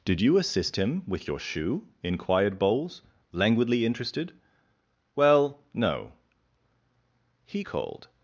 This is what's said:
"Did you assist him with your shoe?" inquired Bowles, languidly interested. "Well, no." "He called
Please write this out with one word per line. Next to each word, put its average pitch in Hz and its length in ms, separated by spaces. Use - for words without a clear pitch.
"Did 92 160
you 135 180
assist 131 400
him 135 280
with 90 220
your 73 100
shoe?" 90 480
inquired 92 560
Bowles, 117 460
languidly 117 540
interested. 120 480
"Well, 143 460
no." 71 380
"He 202 180
called - 460